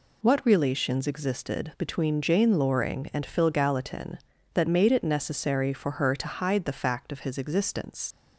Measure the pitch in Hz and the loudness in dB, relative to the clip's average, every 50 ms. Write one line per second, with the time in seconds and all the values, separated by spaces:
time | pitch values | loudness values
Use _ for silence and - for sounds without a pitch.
0 | _ _ _ _ - 220 277 269 - 240 208 175 147 131 135 - - - 127 135 | _ _ _ _ 2 4 4 4 6 4 6 6 4 2 0 -2 -2 -2 -2 0
1 | 131 147 139 151 147 135 123 - - - - - - 156 - _ - - - - | 0 -2 -4 -2 -4 -4 -4 -4 -4 -4 -4 -4 -4 -8 -6 _ -6 -4 -2 0
2 | 160 156 151 151 147 - 165 196 233 233 208 156 139 135 135 127 113 - - 127 | 0 0 0 0 2 2 4 4 4 4 4 4 4 2 2 2 0 0 -4 -6
3 | 139 - - 147 143 - - - 165 165 147 147 143 143 139 127 127 - - - | -6 -4 -4 -6 -6 -2 0 2 2 2 4 2 2 2 0 -2 -4 -6 -10 -10
4 | - - - - _ _ _ _ _ _ _ - 165 170 175 175 190 226 262 247 | -10 -10 -12 -14 _ _ _ _ _ _ _ 0 2 2 4 4 4 4 4 2
5 | - - 254 247 - - 151 - - 143 139 135 135 135 139 - - 143 139 - | 2 0 -2 -2 -2 -6 -8 -4 -2 -2 0 0 0 -2 -4 -4 -6 -6 -4 0
6 | 151 131 135 - - 151 - - 180 185 202 208 170 - 131 - - 131 123 120 | 0 0 0 0 -6 -10 -6 -4 -2 0 0 0 0 -2 -6 -2 -2 -2 -2 -4
7 | _ - - - - 135 127 139 127 143 151 196 202 - - - - - - - | _ -12 -12 -8 -6 -6 -6 -6 -6 -2 -2 -2 -2 -2 -6 -6 -8 -8 -10 -10
8 | - - - _ _ _ _ | -12 -12 -12 _ _ _ _